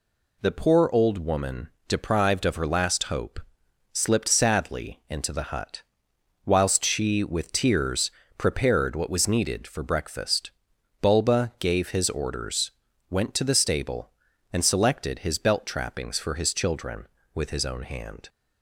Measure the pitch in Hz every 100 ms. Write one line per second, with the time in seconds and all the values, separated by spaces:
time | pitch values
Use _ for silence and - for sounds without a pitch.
0 | _ _ _ _ 95 - 160 165 165 117
1 | 113 98 80 76 67 64 - _ _ 92
2 | - 107 98 98 90 80 80 85 90 -
3 | - 71 55 - - _ _ _ _ -
4 | - 110 - - 117 107 - 64 57 -
5 | _ 76 - 73 - 67 52 - _ _
6 | _ _ _ _ - 95 95 - - -
7 | 107 104 101 82 - - 131 92 65 62
8 | - _ _ - - - 131 98 67 76
9 | 85 92 - 117 87 57 - - 71 80
10 | - - - - - _ _ _ _ _
11 | 101 107 110 120 120 _ 90 90 87 95
12 | 90 71 64 64 53 - - _ _ _
13 | _ 92 117 - 135 135 - 76 65 60
14 | - _ _ _ _ 90 - 95 113 -
15 | 69 64 85 73 107 107 - - 62 -
16 | 60 - - 78 82 - 95 76 64 55
17 | 57 _ _ 80 73 73 67 62 67 65
18 | 55 50 - _ _ _